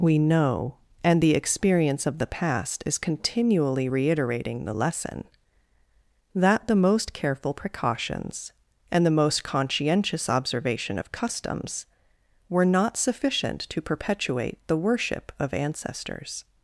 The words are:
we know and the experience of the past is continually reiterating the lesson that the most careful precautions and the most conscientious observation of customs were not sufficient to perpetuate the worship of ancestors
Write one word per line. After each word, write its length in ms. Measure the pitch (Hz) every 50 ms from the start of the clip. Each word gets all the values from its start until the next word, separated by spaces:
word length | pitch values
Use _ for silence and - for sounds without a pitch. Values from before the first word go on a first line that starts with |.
we 160 | 175 165 156
know 600 | 151 151 156 160 165 151 135 117 82 - 120 - _ _ _ _ _ -
and 180 | 175 170 170
the 140 | 160 160 151
experience 720 | 147 - - - - - 196 185 175 160 147 139 147 -
of 100 | 151 143
the 80 | 160 -
past 560 | - - - - 165 131 110 - - - - -
is 100 | 147 -
continually 880 | - - 175 156 147 - - - 233 240 233 214 170 147 135 131 135 131
reiterating 760 | 127 131 135 131 151 165 151 135 120 120 117 - - 117 120 135
the 100 | -
lesson 540 | 104 107 120 165 - - - - - - - _ _ _ _ _ _ _ _ _ _ _ _ _ _ _ _ _ _ _ _ _ _
that 320 | 185 180 190 214 220 -
the 80 | - 226
most 400 | 196 180 185 208 226 - - -
careful 400 | - - 143 135 - - 139 143
precautions 960 | - - - - - - 123 113 - - - - - - - - - - - _ _ _ _ _ _ _ _
and 160 | - 175 170
the 40 | 165
most 320 | 156 156 151 151 151 -
conscientious 880 | - - - 139 135 135 - - 143 147 170 202 202 - - 165 - -
observation 680 | 117 131 131 - - 120 - 123 113 - - - 98
of 160 | 95 - -
customs 720 | - - 233 - - - - - - - - - - - - _ _ _ _ _ _ _ _ _ _ _ _ _
were 160 | 175 180 180
not 320 | 185 185 185 190 - -
sufficient 640 | - - 254 240 - - 277 - - - 117 - - - _
to 120 | - 160
perpetuate 760 | - - 160 - - - 202 202 - - 131 127 113 - - _ _
the 100 | - 160
worship 540 | 160 170 214 247 233 - - - - - - - -
of 160 | 156 139 -
ancestors 880 | - 143 147 156 - - - - - - - - - - - - - - _ _ _